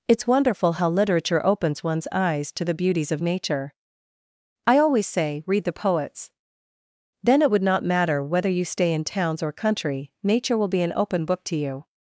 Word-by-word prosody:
"It's 235 +1 +3
wonderful 245 -9 +3
how 170 0 0
literature 170 -3 +1
opens 175 -7 0
one's 160 -1 -2
eyes 155 -6 -1
to 175 - -4
the 170 - 0
beauties 170 -3 -1
of 160 -1 -2
nature. 155 -5 -2 0.9
I 245 +3 +7
always 285 -9 +4
say 150 -3 -3
'Read 200 +2 0
the 175 - -3
poets,' 170 -5 -3 0.9
then 260 +5 +5
it 290 - +4
would 205 -2 +3
not 190 0 +2
matter 175 -5 +1
whether 180 +6 0
you 180 -1 0
stay 170 0 0
in 155 0 -2
towns 165 -2 -2
or 155 -2 -2
country, 150 -8 -3
nature 235 +4 +1
will 210 -2 +1
be 185 -1 0
an 170 -1 -1
open 180 -5 -1
book 185 +2 -2
to 165 - -3
you." 140 -1 -5
180 Hz, 190 wpm, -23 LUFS, 160-200 Hz, 0.9 s, I